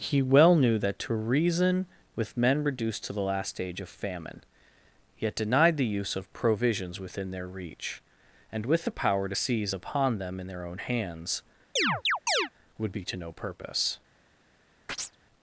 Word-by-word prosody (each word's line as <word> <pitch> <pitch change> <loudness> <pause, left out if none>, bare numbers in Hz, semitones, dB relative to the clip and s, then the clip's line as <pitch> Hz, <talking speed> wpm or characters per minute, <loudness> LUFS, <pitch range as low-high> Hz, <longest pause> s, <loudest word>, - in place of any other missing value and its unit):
He 140 -2 +2
well 145 +7 +9
knew 120 -8 +5
that 100 -1 -1
to 120 - -2
reason 170 +11 +2 0.3
with 115 -2 -4
men 130 +5 +3
reduced 120 -7 -2
to - - -5
the 100 - -2
last 95 0 -1
stage 90 0 -5
of 95 -2 -9
famine, 90 -5 -8 0.8
yet 110 -1 -2
denied 140 +10 +5
the 135 - +2
use 100 -3 -2
of 95 - -7
provisions 110 -5 +1
within 95 +1 -6
their 90 -1 -6
reach, 90 -3 -8 0.5
and 110 0 -4
with 165 +6 +2
the - - 0
power 100 0 +1
to 100 - -4
seize 105 -3 0
upon 125 +5 0
them 95 -1 -6
in 95 0 -8
their 90 -2 -8
own 90 +3 -9
hands, 90 -9 -2 1.3
would 110 -3 -3
be 100 - -6
to - - -4
no 85 -2 -9
purpose. - - -2
105 Hz, 160 wpm, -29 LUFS, 95-130 Hz, 1.3 s, well